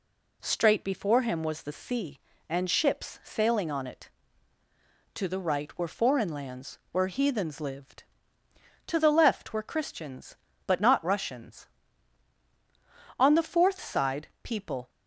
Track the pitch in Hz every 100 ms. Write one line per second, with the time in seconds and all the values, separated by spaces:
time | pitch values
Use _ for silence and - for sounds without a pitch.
0 | _ _ _ _ - - 220 214 196 185
1 | 202 240 240 165 156 156 - - - 247
2 | 160 139 _ _ _ 170 185 - 294 -
3 | - - - - 226 233 165 143 131 -
4 | - _ _ _ _ _ _ _ _ _
5 | _ - 185 190 170 143 147 - 170 -
6 | 240 277 190 147 135 127 - - _ 180
7 | 185 214 277 233 170 143 147 135 139 -
8 | _ _ _ _ _ _ _ _ - 330
9 | 311 302 311 - - 214 - 320 294 -
10 | 151 131 - - _ _ - 185 214 262
11 | 170 196 - 123 - - - _ _ _
12 | _ _ _ _ _ _ _ _ _ -
13 | - - 269 311 - - 370 381 - 165
14 | 135 139 - _ - 220 - 131 120 _